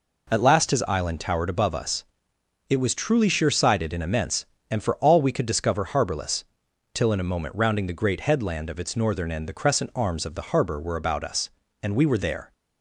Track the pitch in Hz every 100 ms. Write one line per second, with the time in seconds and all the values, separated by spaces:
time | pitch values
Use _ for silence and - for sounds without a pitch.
0 | _ _ - 113 123 156 - 131 - 95
1 | 87 80 - 85 87 90 101 80 - -
2 | _ _ _ _ _ _ _ 135 127 -
3 | - 233 214 - 151 - 135 101 82 85
4 | 82 113 87 - - _ _ 110 - -
5 | 143 170 135 123 113 - 123 98 95 135
6 | 110 76 - - - _ _ _ _ -
7 | 117 101 90 87 73 101 113 107 92 85
8 | 107 90 - 151 101 80 80 80 87 113
9 | 113 95 82 80 80 - 143 135 139 131
10 | 101 82 98 - - 170 90 76 82 82
11 | 80 76 76 - - _ _ _ 104 104
12 | 156 113 90 - - _ _ _